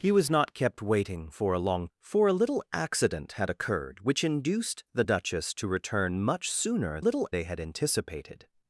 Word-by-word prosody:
He 195 - +4
was 195 -7 +5
not 150 -2 +3
kept 125 -1 -1
waiting 100 -6 -1
for 95 +4 -1
a 90 - +1
long; 90 -1 -1
for 210 0 +3
a 195 - +5
little 235 +9 +2
accident 80 -1 0
had - - +1
occurred 65 -1 -3
which 140 +2 +2
induced 165 +8 -1
the - - +2
Duchess - - +1
to - - -4
return 95 -1 -1
much 145 - 0
sooner 220 -1 0
little 235 +5 +1
they 90 -2 -2
had 85 0 -7
anticipated. 110 - -3
110 Hz, 180 wpm, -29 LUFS, -, -, was